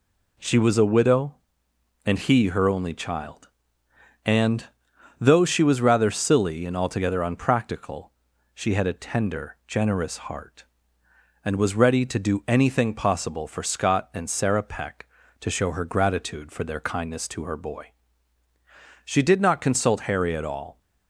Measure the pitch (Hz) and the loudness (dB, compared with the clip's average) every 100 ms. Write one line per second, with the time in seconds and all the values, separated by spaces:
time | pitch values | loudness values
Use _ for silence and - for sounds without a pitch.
0 | _ _ _ _ - 117 113 110 104 113 | _ _ _ _ 0 2 4 4 4 4
1 | 120 127 143 _ _ _ _ _ _ _ | 4 2 0 _ _ _ _ _ _ _
2 | - 95 - 135 98 92 95 95 90 - | -2 0 4 4 4 2 2 2 -4 -6
3 | - 82 73 - _ _ _ _ _ _ | -8 -8 -8 -18 _ _ _ _ _ _
4 | - _ - 110 113 113 - _ _ _ | -20 _ 0 2 2 -2 -6 _ _ _
5 | - _ 120 165 175 - 147 127 120 117 | -20 _ 4 6 4 2 2 4 4 4
6 | 107 - - 143 92 80 87 90 92 - | 2 0 2 2 2 -4 -6 -2 -2 -2
7 | 92 92 87 87 - 120 - - - 73 | -2 -2 -4 -2 0 0 -2 -12 -10 -14
8 | - _ _ _ _ - 113 101 92 82 | -14 _ _ _ _ -6 -2 0 -2 -4
9 | - 120 104 78 71 - _ 107 107 95 | -6 -4 -2 -6 -12 -18 _ -2 0 -2
10 | 80 - - 71 - - _ _ _ _ | -4 -8 -12 -12 -14 -20 _ _ _ _
11 | _ _ _ _ 104 98 104 101 123 127 | _ _ _ _ -4 0 0 4 4 4
12 | 123 117 101 101 - 123 135 131 117 107 | -2 -2 0 -2 0 2 2 2 -2 0
13 | 101 92 - 80 78 - - - 98 95 | -2 0 -4 -8 -8 -8 -6 -2 0 0
14 | - 98 82 - 101 104 104 - 71 - | -2 -10 -8 -2 0 0 -4 -10 -12 -14
15 | - _ _ _ - - 92 82 85 98 | -20 _ _ _ -6 -2 -4 -4 -4 0
16 | 98 90 - 78 73 - 80 76 - 90 | 0 0 -6 -12 -14 -10 -8 -6 -8 -8
17 | 82 80 - - 80 78 78 69 - _ | -8 -8 -10 -10 -8 -8 -8 -12 -16 _
18 | _ _ _ _ _ _ _ - - - | _ _ _ _ _ _ _ -20 -20 -20
19 | - 147 135 190 190 - 135 123 123 104 | -2 0 2 4 2 2 0 2 2 0
20 | - 95 87 80 78 69 80 - _ _ | 0 0 0 -2 -4 -8 -12 -20 _ _